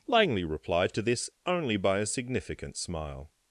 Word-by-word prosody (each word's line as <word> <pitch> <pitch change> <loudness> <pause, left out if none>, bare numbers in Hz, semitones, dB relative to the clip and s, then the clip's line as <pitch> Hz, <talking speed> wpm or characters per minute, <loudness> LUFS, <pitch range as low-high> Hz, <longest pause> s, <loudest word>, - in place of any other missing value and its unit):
Langley 215 - +5
replied 80 -2 0
to - - -1
this 120 0 +1 0.2
only 170 -12 +1
by 95 0 +3
a 105 - 0
significant 125 +3 -4
smile. 75 -3 -6
105 Hz, 155 wpm, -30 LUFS, 80-130 Hz, 0.2 s, Langley